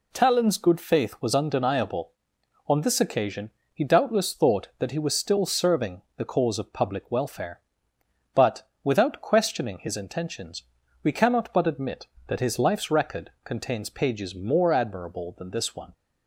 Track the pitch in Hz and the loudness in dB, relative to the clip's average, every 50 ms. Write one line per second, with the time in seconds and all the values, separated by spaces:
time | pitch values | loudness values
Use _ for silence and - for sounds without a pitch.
0 | _ _ _ - 247 262 247 247 233 220 190 - - 175 165 170 - - 165 156 | _ _ _ 4 4 6 6 4 4 2 0 4 4 4 4 4 2 2 2 2
1 | 120 104 - _ - 117 120 139 151 151 135 135 127 123 143 131 107 101 - 87 | 2 0 -4 _ -2 0 2 2 2 2 0 0 0 2 0 0 -2 -2 -4 -8
2 | 82 _ _ _ _ _ _ _ _ _ _ _ _ - 143 151 151 247 - - | -8 _ _ _ _ _ _ _ _ _ _ _ _ 0 0 2 2 0 2 2
3 | 233 - - 120 104 104 - 104 104 110 _ _ _ _ _ - 156 127 165 175 | 0 0 0 -4 -4 -4 -6 -8 -10 -12 _ _ _ _ _ -6 2 4 4 4
4 | 277 240 226 202 180 - - - 160 131 104 95 - - _ _ 135 120 127 156 | 4 2 -2 -2 -2 -2 0 4 4 4 4 2 -2 -8 _ _ -6 -4 -2 -2
5 | 151 143 - - - - 202 202 190 - - - - 180 170 139 117 98 90 95 | -2 -2 -2 -2 0 0 0 0 0 -2 -2 0 2 2 2 2 0 -6 -6 -12
6 | _ _ _ - 117 - - 143 123 120 104 110 104 _ - - 123 95 98 95 | _ _ _ -8 -8 -2 0 2 2 2 0 -2 -6 _ -2 -2 -2 -2 -2 -8
7 | _ _ 120 120 143 - - - 95 85 85 _ _ _ _ _ _ _ _ _ | _ _ -2 -2 -2 -4 -6 -10 -10 -10 -10 _ _ _ _ _ _ _ _ _
8 | _ _ _ _ _ _ _ - 127 113 - - _ _ _ _ _ 139 135 190 | _ _ _ _ _ _ _ 4 4 4 4 -4 _ _ _ _ _ 2 4 4
9 | 233 302 - - - - - 220 214 - - - 147 107 95 - - - 101 107 | 2 2 0 -8 -2 2 2 2 2 0 -6 -6 -6 -6 -8 -8 -8 -8 -8 -6
10 | 98 90 - 165 170 165 - - 92 82 87 - _ _ _ _ _ _ _ _ | -8 -8 -6 -6 -6 -6 -8 -12 -12 -12 -14 -16 _ _ _ _ _ _ _ _
11 | _ 151 147 - 214 247 247 240 - - - 180 165 165 147 - 135 127 85 - | _ -2 2 2 2 2 2 0 -2 0 0 2 2 2 -2 -2 -6 -6 -6 -8
12 | - _ _ - - - 107 98 127 120 - - 123 160 208 208 - - 151 151 | -14 _ _ -20 -8 -8 -4 -2 -2 -2 0 2 2 0 0 0 -2 0 0 0
13 | - - - 90 - - _ _ _ - 123 113 - - 127 107 104 - _ - | 0 0 -6 -10 -10 -10 _ _ _ -8 -8 -6 -4 -6 -6 -6 -8 -10 _ -2
14 | 151 135 117 104 98 90 95 92 95 110 139 175 180 170 156 131 120 107 95 92 | -2 -2 -2 -4 -8 -10 -8 -8 -2 0 2 2 2 2 2 2 0 -2 -6 -10
15 | 87 87 87 90 87 87 - - 92 92 98 113 - - - 98 92 87 - _ | -10 -10 -8 -8 -10 -10 -10 -12 -12 -6 -6 -6 -6 -6 -8 -12 -16 -16 -20 _
16 | _ _ _ _ _ | _ _ _ _ _